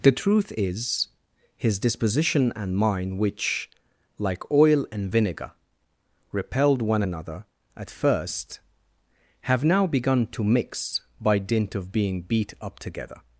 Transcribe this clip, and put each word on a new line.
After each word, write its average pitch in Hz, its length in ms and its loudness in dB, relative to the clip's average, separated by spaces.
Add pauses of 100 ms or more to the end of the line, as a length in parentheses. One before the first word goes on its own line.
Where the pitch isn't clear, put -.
The 135 80 10
truth 202 460 0
is, 101 520 -4 (480)
his 107 200 0
disposition 120 760 0
and 98 200 -4
mine, 95 420 0
which, - 520 -4 (480)
like 95 320 -4
oil 147 420 4
and 98 220 -4
vinegar, 95 400 0 (800)
repelled 131 480 0
one 107 220 2
another 87 460 -4 (300)
at 107 140 -10
first, - 680 -2 (840)
have 127 220 0
now 185 240 2
begun 131 400 2
to - 160 -4
mix - 560 0 (200)
by 107 200 2
dint 107 340 -2
of 95 180 -6
being 98 300 0
beat 110 400 -2
up 101 160 -10
together. - 440 -10 (200)